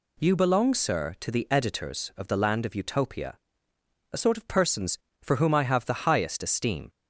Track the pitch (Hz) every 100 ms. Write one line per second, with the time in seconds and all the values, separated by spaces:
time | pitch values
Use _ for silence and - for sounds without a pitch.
0 | _ _ 160 185 180 185 254 262 - 87
1 | 73 92 - 120 - 139 117 - 71 67
2 | - - 98 98 104 110 113 101 - 139
3 | 135 - 67 - _ _ _ _ _ _
4 | _ - 233 226 - 190 180 - 92 -
5 | _ _ - 127 160 151 127 127 - 123
6 | - 143 80 - 87 - 123 82 53 _